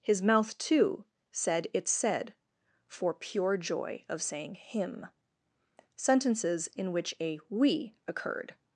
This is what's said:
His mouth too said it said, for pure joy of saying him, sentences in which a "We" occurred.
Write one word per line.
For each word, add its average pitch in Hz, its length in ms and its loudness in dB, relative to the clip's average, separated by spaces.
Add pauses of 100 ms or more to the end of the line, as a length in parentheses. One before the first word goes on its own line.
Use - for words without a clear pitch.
His 202 200 2
mouth 220 360 4
too - 480 2 (260)
said 165 420 -2
it 185 140 -2
said, - 460 0 (540)
for 175 260 -2
pure 190 420 -2
joy 170 540 -6
of 165 120 -6
saying 156 340 -8
him, - 520 -6 (880)
sentences 226 800 2
in 185 160 -4
which 170 300 -2
a 160 180 -4 (100)
"We" 220 460 2 (120)
occurred. - 480 -6 (200)